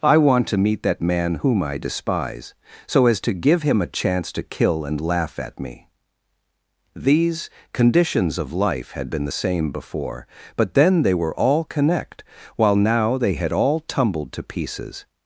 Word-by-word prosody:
I 150 +1 +7
want 130 -5 +4
to 105 - -1
meet 105 +1 +1
that - - 0
man 85 0 0
whom 120 - +1
I 70 -4 -3
despise, - - -5 0.3
so 130 - +4
as 115 -4 +3
to - - -1
give 150 - +3
him 145 -8 +2
a 85 - -2
chance 90 -1 -2
to - - -5
kill 80 -1 -1
and 75 +1 -4
laugh 85 +1 -2
at - - -8
me!" 65 -3 -10 1.1
These 165 +4 +1 0.2
conditions 120 - +3
of - - -5
life 65 -2 -2
had - - -7
been 75 -2 -3
the 70 - -5
same 80 0 -2
before, 65 -1 -8 0.3
but - - -1
then 165 +5 +6
they 95 -10 +3
were 85 -2 -2
all 145 +6 +2
connect, 155 +3 -1 0.3
while 105 -2 +4
now 110 +3 +2
they 100 -8 0
had - - -3
all 155 +4 +2
tumbled 105 - -2
to - - -7
pieces. - - -8
105 Hz, 175 wpm, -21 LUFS, -, 1.1 s, I